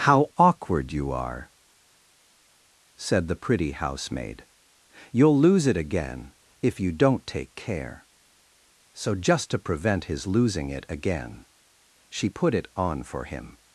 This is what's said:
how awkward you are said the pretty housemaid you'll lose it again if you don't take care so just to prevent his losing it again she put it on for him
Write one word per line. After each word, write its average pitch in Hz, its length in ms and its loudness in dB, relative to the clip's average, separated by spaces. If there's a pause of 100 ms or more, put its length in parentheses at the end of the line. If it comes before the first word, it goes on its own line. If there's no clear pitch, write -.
how 143 300 4
awkward 87 560 2
you 71 200 -4
are 62 400 -8 (1500)
said 87 320 0
the 85 80 -2
pretty 87 340 0
housemaid 67 760 -8 (680)
you'll 143 260 6
lose 165 280 6
it 104 100 2
again 69 560 -4 (280)
if 117 200 0
you 92 100 0
don't 127 340 2
take - 300 -8
care 67 500 -8 (880)
so - 220 -2
just 95 360 2
to 131 60 0
prevent 90 480 0
his 73 220 -6
losing 95 420 0
it 67 200 -8
again 73 560 -6 (640)
she - 200 -4
put 143 280 0
it 82 200 -2
on 82 280 -2
for 62 220 -8
him - 340 -14 (160)